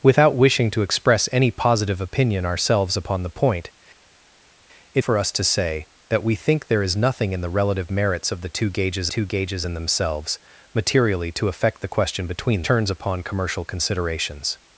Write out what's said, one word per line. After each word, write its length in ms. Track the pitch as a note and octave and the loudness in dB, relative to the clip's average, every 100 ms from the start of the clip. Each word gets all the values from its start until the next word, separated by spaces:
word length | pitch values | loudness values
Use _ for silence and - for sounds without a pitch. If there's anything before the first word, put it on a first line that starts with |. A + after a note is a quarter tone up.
Without 300 | C3+ B2+ D3+ | 8 8 6
wishing 380 | C3+ C3 - A#2 | 6 4 4 0
to 100 | A2 | 0
express 480 | G2+ - - A2 - | -2 0 2 2 2
any 200 | B2+ B2+ | 2 2
positive 500 | - A#2+ A2+ G2+ F#2 | 2 2 2 0 -2
opinion 420 | F#2 - B2+ G2 | -2 0 2 2
ourselves 540 | F2+ F2 - A2 F#2 G2+ | -2 -2 2 2 2 -4
upon 240 | - F#2+ | -2 -4
the 80 | F2+ | -4
point, 400 | - C3+ F2+ - _ - - _ _ _ _ _ _ _ - _ | 0 0 0 -6 _ -20 -20 _ _ _ _ _ _ _ -20 _
it 100 | C#3 | -2
for 200 | - G#2+ | 0 0
us 140 | G2 | 0
to 100 | - | -2
say 460 | - - E2+ D#2 - _ _ | 0 0 -2 -4 -8 _ _
that 120 | A2 | -2
we 140 | G#2+ A2 | 0 0
think 320 | - D#3 - | 0 0 2
there 140 | G#2+ | 0
is 120 | F#2+ | 0
nothing 380 | G2 C3 - G#2 | 0 0 0 -2
in 80 | F#2 | -2
the 100 | F2 | -2
relative 400 | F#2+ G2+ F#2+ F2 | 0 0 0 -2
merits 400 | G2 G2+ F2 - | -2 0 -2 -4
of 100 | F2+ | -6
the 80 | F2 | -8
two 200 | - G#2 | -4 -2
gauges 400 | F#2 F#2+ F#2 F2+ | 0 -2 -2 -4
two 200 | - G2+ | -4 -2
gauges 400 | G2 F#2+ F#2+ | -2 -4 -4
in 100 | E2+ | -6
themselves 680 | E2+ D#2+ - E2+ D2+ D2+ - - - - | -6 -4 -2 -2 -2 -6 -10 -12 -20 -4
materially 560 | A#2 - C3 A#2 F#2 E2+ | -4 2 2 2 0 -4
to 160 | - G#2 | -2 -4
affect 340 | - A2+ - | 0 -2 -2
the 60 | - | -4
question 380 | - F#2+ - F2 | -2 -2 -2 -6
between 380 | F2 - G#2 | -4 -2 -2
turns 300 | D#2+ A#2+ G2+ | 2 0 0
upon 320 | F#2 G#2 F#2 | -2 -4 -4
commercial 420 | F2+ G2 F#2 - E2+ | -4 -4 -4 -4 -6
considerations. 920 | F2+ - F2+ E2+ D#2+ - D2 C2+ - _ | -6 -2 -2 -2 -4 -6 -6 -8 -8 _